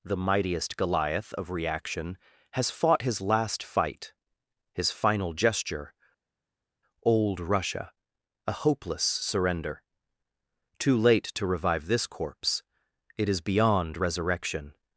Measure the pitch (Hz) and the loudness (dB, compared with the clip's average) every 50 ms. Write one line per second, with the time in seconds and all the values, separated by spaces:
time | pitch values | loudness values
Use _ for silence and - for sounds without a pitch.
0 | _ 85 98 90 92 95 98 101 92 92 87 80 - - - - 95 90 90 82 | _ -2 -2 0 2 2 2 2 2 0 -2 -2 -4 -6 -2 -2 0 2 2 0
1 | 76 76 78 98 107 - - - 90 85 92 85 82 80 78 80 _ - - 92 | 0 0 -2 -4 -4 -6 -8 -8 -6 -6 -6 -4 -2 -2 -4 -4 _ -8 -8 -6
2 | 82 85 92 _ _ _ _ _ _ _ - 131 123 - - - - 160 165 - | -6 -8 -10 _ _ _ _ _ _ _ -4 -2 -2 -2 -2 0 2 2 2 2
3 | 123 131 107 - 98 98 110 110 113 104 - - - - - 101 85 76 - _ | 2 -4 -4 -2 0 2 2 2 2 -2 -6 -10 -12 -2 -2 0 0 0 -4 _
4 | - - _ _ _ _ _ _ _ _ _ _ _ _ _ - 87 - - - | -18 -20 _ _ _ _ _ _ _ _ _ _ _ _ _ -4 -4 -4 -2 0
5 | - 107 107 101 95 85 80 80 - 113 107 - - - 82 76 73 - _ _ | 0 2 2 2 -2 -4 -2 2 2 2 2 0 -6 -6 -8 -8 -8 -12 _ _
6 | _ _ _ _ _ _ _ _ _ _ _ _ _ _ _ _ _ _ _ _ | _ _ _ _ _ _ _ _ _ _ _ _ _ _ _ _ _ _ _ _
7 | _ 117 113 110 107 104 95 87 87 82 101 98 90 - - - - - _ _ | _ 4 6 6 4 2 0 -2 0 0 0 0 0 -2 -6 -6 -8 -10 _ _
8 | _ _ _ _ _ _ _ _ _ - 104 - - 151 143 _ - 90 78 - | _ _ _ _ _ _ _ _ _ -6 -6 0 0 0 0 _ -4 -6 -4 -2
9 | - - - - - - - 98 90 90 87 85 76 78 73 - _ _ _ _ | -2 -2 -2 -4 -6 -2 -2 0 0 0 0 -2 -4 -6 -8 -10 _ _ _ _
10 | _ _ _ _ _ _ _ _ _ _ _ _ _ _ _ _ - 139 131 113 | _ _ _ _ _ _ _ _ _ _ _ _ _ _ _ _ 2 2 2 6
11 | 110 120 117 104 - - - - 104 90 92 82 82 90 82 82 76 85 113 117 | 6 6 6 6 4 -4 -6 -4 -2 -2 -2 0 0 0 0 0 0 -2 -2 -2
12 | - - - - 82 73 - _ - - - - _ _ _ _ _ _ _ _ | -2 -6 -6 -8 -8 -8 -8 _ -4 -4 -4 -4 _ _ _ _ _ _ _ _
13 | _ _ _ - 107 101 98 90 - 104 92 101 110 113 104 95 85 80 78 82 | _ _ _ -2 0 0 0 -2 0 0 2 4 4 4 4 2 0 -2 -4 -2
14 | 90 87 85 87 82 87 90 87 - - - 78 73 71 - _ _ _ _ | -2 -2 -2 -2 -2 -2 -2 -2 -4 -6 -6 -6 -8 -10 -18 _ _ _ _